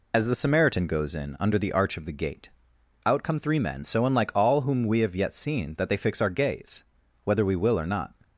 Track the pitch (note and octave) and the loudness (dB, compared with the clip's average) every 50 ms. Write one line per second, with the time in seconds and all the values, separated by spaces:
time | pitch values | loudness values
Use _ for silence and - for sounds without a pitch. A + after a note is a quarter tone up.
0 | _ _ - A#2 A2 A#2+ B2 - - C#3 D3 D#3+ E3 C#3 - F#2 F2+ D#2 E2 D#2 | _ _ 0 0 2 2 2 2 2 2 4 4 4 4 2 0 -2 0 0 -2
1 | D2+ D2 F2 D#2 C#2+ C#2+ C#2 - G2 G#2 G#2 G2+ G2 G2 - F#2 G2 F#2+ - - | -2 -2 -4 -6 -6 -8 -4 -2 0 2 2 2 0 2 2 0 0 0 -2 -8
2 | D#2 E2 D2+ C#2 E2 C#2+ - - - - - _ _ _ _ _ _ _ _ _ | -8 -10 -6 -4 -6 -6 -6 -10 -20 -20 -20 _ _ _ _ _ _ _ _ _
3 | _ A2 B2+ C#3+ - - D#3+ D3 - D3 D#3 D#3 A#2 D2 C2 C2+ C#2+ - - A2+ | _ 0 0 2 0 -2 -4 -2 0 0 0 2 0 -2 -4 -6 -8 -2 0 0
4 | A#2+ C3 C3+ B2 G#2+ - - G2+ G#2 A#2 C#3 D3 C3 C#3+ C3+ B2+ A#2+ G#2 A2 A2+ | 2 2 2 2 0 2 2 2 4 4 4 2 0 0 0 0 0 2 2 2
5 | A2+ G2+ F2 F#2 G2 - - - - D3 D#3 C3 D#2 C#2+ D#2 - F#2 - G2+ G2 | 0 0 0 -2 -2 -2 -2 -6 -6 -4 -4 -4 -4 -6 -4 -6 -2 -2 -2 0
6 | - A#2 - - A2+ G2 F2+ F#2 C#3 C3+ D#2+ - - - - - _ _ _ _ | 0 -2 0 0 -2 -2 0 -2 -2 -2 -2 -6 -10 -12 -12 -12 _ _ _ _
7 | _ _ _ _ _ G#2 G#2 G2+ G#2 F#2+ F#2+ F2 F#2 A#2 A#2 F2 D#2 E2+ G#2 G2 | _ _ _ _ _ 0 2 2 2 2 2 2 2 2 2 0 0 -2 -4 -4
8 | D2 - - _ - _ _ | -6 -8 -14 _ -20 _ _